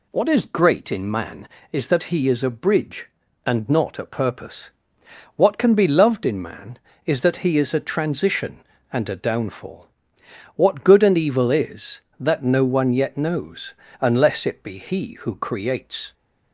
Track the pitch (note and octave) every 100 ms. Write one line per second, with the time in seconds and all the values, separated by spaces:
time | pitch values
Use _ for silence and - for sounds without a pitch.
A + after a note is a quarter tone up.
0 | _ - B3+ D4 - - E3+ A2+ - F#2+
1 | G2 A2 F#2 - - - _ D3+ A#2+ E3+
2 | - E3+ C3 A#2 C3 A#2 F#3 G3+ A#2 -
3 | - _ _ _ - A#2 G#2+ D#3 C3 -
4 | - - C3 B2+ - - - _ _ _
5 | _ - - - G3 - A#3+ G#3+ F3+ D3
6 | A3+ A3 C3 G2 E2+ E2 G2+ B2+ _ _
7 | - C3+ F3 - F3+ D3+ C#3+ D#3 - -
8 | D#3 C#3 G3 - - B1 _ _ _ B2+
9 | G#2 F#2 A#2+ A2+ G#2+ - F2 D#2+ _ _
10 | _ _ - - - - F#3 D3+ - G3+
11 | G3+ F3 D3+ C3 A#2+ D3+ - G#2 - -
12 | _ _ C3+ E3 B2+ C3 C3 C3 C3 B2
13 | C3 - D#3 E3+ E2 E2+ - - - -
14 | B2+ A#2+ D3 - C3+ - G#2+ F#2+ - F#3
15 | C#3+ - - G2 - A2 G#2+ B2+ _ -
16 | - _ _ _ _